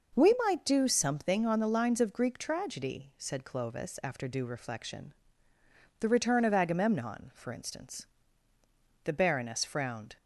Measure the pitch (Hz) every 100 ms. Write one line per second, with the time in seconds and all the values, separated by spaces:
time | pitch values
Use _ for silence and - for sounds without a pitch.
0 | _ - 349 508 453 359 - 277 262 -
1 | 139 147 - 196 226 220 220 226 240 240
2 | 226 - 247 247 - 320 392 - 131 123
3 | 135 _ - 135 - 127 117 127 - -
4 | 135 - 135 131 120 123 - 117 - -
5 | 143 - _ _ _ _ _ _ _ _
6 | 220 240 226 247 226 202 170 170 214 175
7 | 117 - 131 - - 117 - - - -
8 | - _ _ _ _ _ _ _ _ _
9 | - 151 185 139 117 117 - 151 131 113
10 | 107 -